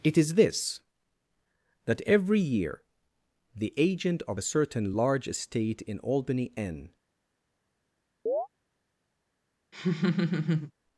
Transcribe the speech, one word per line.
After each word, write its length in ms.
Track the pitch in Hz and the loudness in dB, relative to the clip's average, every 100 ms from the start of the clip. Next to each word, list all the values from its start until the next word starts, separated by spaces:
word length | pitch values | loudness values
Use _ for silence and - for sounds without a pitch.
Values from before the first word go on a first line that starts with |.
It 140 | 156 160 | 4 4
is 160 | 156 | 4
this: 460 | 175 147 - - - _ _ _ _ _ _ _ _ _ _ | 4 4 2 -6 -8 _ _ _ _ _ _ _ _ _ _
That 160 | - 113 - | -4 -2 2
every 320 | 208 190 214 | 2 4 2
year 420 | 160 113 78 - _ _ _ _ _ _ _ | 2 0 0 -6 _ _ _ _ _ _ _
the 160 | 101 107 - | -6 -4 2
agent 460 | 170 185 180 170 | 0 2 -2 -2
of 180 | - 101 | -2 -4
a 40 | |
certain 520 | - 156 147 120 101 | -2 0 0 0 -2
large 340 | 101 131 135 - | 2 2 0 -2
estate 540 | - - 120 110 110 | -8 -4 -2 -2 -4
in 200 | - 101 | -8 -8
Albany, 520 | 117 135 131 127 123 | -2 -2 0 -2 -2
N. 360 | - 98 76 85 _ _ _ _ _ _ _ _ _ _ _ _ _ 440 571 762 _ _ _ _ _ _ _ _ _ _ _ _ - 185 165 175 165 170 165 156 156 147 _ _ | -4 -6 -6 -12 _ _ _ _ _ _ _ _ _ _ _ _ _ -2 -2 -4 _ _ _ _ _ _ _ _ _ _ _ _ -6 -4 0 0 2 0 0 0 0 -2 _ _